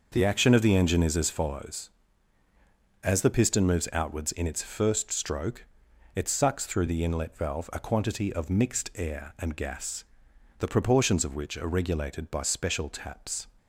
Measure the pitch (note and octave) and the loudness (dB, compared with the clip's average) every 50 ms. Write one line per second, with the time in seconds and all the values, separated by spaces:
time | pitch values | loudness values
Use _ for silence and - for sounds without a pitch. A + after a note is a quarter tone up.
0 | _ _ - A#2+ F#2 G2+ G2+ - - C3 B2 A#2 G#2+ G#2+ G2 F#2 F2+ E2 E2+ E2+ | _ _ 0 2 2 2 2 4 6 8 8 8 8 6 6 6 6 6 4 4
1 | E2+ D#2+ D2 E2+ D2+ - - - E2 D2 C#2+ C#2 - - - - - - _ _ | 4 4 2 0 0 -2 -2 -2 -4 -4 -4 -8 -12 -12 -12 -14 -14 -16 _ _
2 | _ _ _ _ _ _ _ _ _ _ _ _ _ _ _ _ _ _ _ _ | _ _ _ _ _ _ _ _ _ _ _ _ _ _ _ _ _ _ _ _
3 | - F#2+ F#2+ F#2+ - C3 - B2+ A2 - - G#2+ F#2+ F2+ F2 E2+ - - - E2 | 0 0 2 4 4 4 4 4 4 4 4 4 4 4 4 2 0 -2 -2 -2
4 | D#2+ D2 D2+ D#2 D2+ - - - F2 E2 D#2 - - - - - G#2+ G#2+ G#2+ - | -2 -2 -4 -6 -6 -6 -4 -2 -4 -2 -2 -6 -10 -10 -2 0 0 2 2 0
5 | - - - - - - D#2 C#2+ D#2 G#2 B2 - - _ _ _ _ _ _ _ | -4 -4 -6 -6 -4 -4 -4 -4 -4 -6 -6 -8 -20 _ _ _ _ _ _ _
6 | - - _ F#2+ F#2 - - - C#3+ C#3 C#3 - - - - G2+ F2+ E2 E2+ E2 | -20 -8 _ -4 -4 -2 0 2 2 0 0 -2 -10 -4 0 0 0 2 0 0
7 | E2 E2+ E2 E2 D#2+ D#2+ - - E2 D2 C#2+ D#2+ D#2+ - - - - - A#2 G#2+ | 0 0 0 -2 -4 -6 -6 -6 -4 -4 -4 -6 -8 -8 -10 -10 -4 -2 -2 0
8 | G2+ A2+ - - G#2 G2 - E2+ D#2+ - F2+ G2+ B2 B2+ - - - - - - | 0 -2 -2 -2 -4 -4 -2 -4 -2 0 2 2 2 2 0 -6 -6 -6 -6 -6
9 | F2 D#2 D2+ C#2+ D2 D2 - - F#2 E2 D2+ - D2 C2+ C2 - - - - - | -6 -6 -6 -8 -10 -14 -10 -6 -6 -6 -4 -4 -6 -6 -6 -8 -10 -10 -10 -10
10 | - _ - - _ _ _ - - _ _ - - - - A2+ F2 A2+ B2+ C3+ | -14 _ -20 -20 _ _ _ -20 -20 _ _ -6 -6 0 0 0 2 4 4 4
11 | B2+ - G2 E2 - D2 C#2 D2 D2 - - - E2 E2+ E2+ F#2 F2 E2+ E2+ D#2 | 4 4 2 0 0 -2 -4 -8 -8 -8 -8 -6 -4 -2 0 0 0 0 -2 -2
12 | D2 C#2+ - - D#2 - - D2 C#2 - - - - F2 - - D#2 C#2+ - - | -2 -6 -8 -10 -10 -6 -6 -4 -4 -4 -4 -2 -2 -4 -2 -4 -4 -8 -8 -12
13 | - D2+ C#2 - - - - - - - _ _ _ | -12 -12 -14 -14 -10 -10 -10 -10 -10 -14 _ _ _